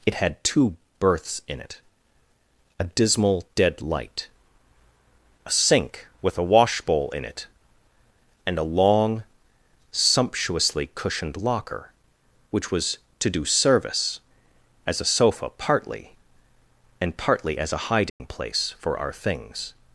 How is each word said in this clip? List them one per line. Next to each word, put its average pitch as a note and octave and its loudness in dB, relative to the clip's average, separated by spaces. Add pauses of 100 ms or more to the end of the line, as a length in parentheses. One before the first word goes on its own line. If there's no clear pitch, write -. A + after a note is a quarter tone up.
It - 0
had F2 -2
two A#2+ 2 (240)
berths - 0
in C#2+ -8
it, - -16 (960)
a G2 0
dismal G2+ 2
dead F2+ 2
light, D2 -6 (1160)
a - -8
sink - 2 (140)
with F#2 0
a F2 0
washbowl F2 4
in C#2+ -6
it, - -14 (1000)
and F2+ -2
a D#2+ -2
long, G#2+ 2 (680)
sumptuously - -2
cushioned D#2+ -6
locker, A2 -6 (600)
which G#2 -2
was - -2 (200)
to A#2 0
do E2+ -2
service - 0 (640)
as - -4
a - -6
sofa - 2
partly - -2 (880)
and F2 -4
partly D#2 0
as D#2+ -4
a D#2+ -6
hiding G#2+ -2
place - -6
for D2+ -2
our C#2 -6
things. - -8 (180)